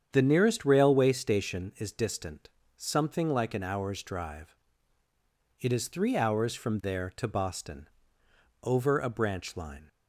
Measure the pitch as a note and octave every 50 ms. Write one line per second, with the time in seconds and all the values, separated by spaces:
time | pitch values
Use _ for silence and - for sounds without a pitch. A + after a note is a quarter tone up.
0 | _ _ - C#3 B2+ C3+ D3 E3+ G3+ A3+ A3 - - C#3 C#3 C3+ C#3 C#3+ C#3 C3+
1 | C3 C3+ C3 B2+ - - G#2+ G2+ F#2+ - - F2+ F2+ G2 _ - A2 G2 - -
2 | A2+ G2+ - - - E2+ D2+ D2+ _ - _ _ _ _ _ _ - - - D3+
3 | D3+ D3 - F3 E3 D#3+ C#3 A#2+ A#2 A2 - G#2 F#2+ F#2 G2 G2 G2 G2 G2+ -
4 | - - G2 F2+ E2+ D#2 D2+ D2+ D#2 _ _ _ _ _ _ _ _ _ _ _
5 | _ _ _ _ _ _ _ _ _ _ _ _ - B2+ B2 A#2+ - - - E3+
6 | G3+ A#3+ C4 F#3 A#2 A2 G#2+ G#2+ A2+ A#2+ - - - A#2+ G#2+ G#2 - G2 F#2+ F#2
7 | F2+ F#2 - - - A2 - G#2 F#2+ F#2 - - - - D#2 C#2 D2+ _ _ _
8 | _ _ _ _ _ _ _ _ _ _ _ _ - B2+ B2+ B2+ B2 C#3+ C#3 D3
9 | C#3 B2 G#2+ - A2+ G#2 G2 F2+ - - - F#2 E2 D2+ C#2 C#2 D#2 D2+ _ _
10 | _